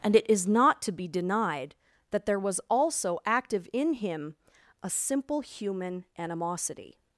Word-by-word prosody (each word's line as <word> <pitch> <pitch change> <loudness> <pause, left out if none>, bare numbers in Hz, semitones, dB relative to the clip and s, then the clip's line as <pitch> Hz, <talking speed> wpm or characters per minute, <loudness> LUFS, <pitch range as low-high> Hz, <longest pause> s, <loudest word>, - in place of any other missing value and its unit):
And 210 +1 +4
it 225 - +6
is 200 -4 +5
not 245 +8 +6
to 215 - -1
be 180 0 -7
denied 180 -5 -1 0.4
that 205 0 -2
there 205 -1 +2
was 195 -2 -1
also 250 - +2
active 225 -4 0
in 300 +6 +1
him 160 - -6 0.5
a 185 - -6
simple 275 - 0
human 185 -7 -6
animosity. 170 0 -5
200 Hz, 150 wpm, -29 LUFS, 175-235 Hz, 0.5 s, it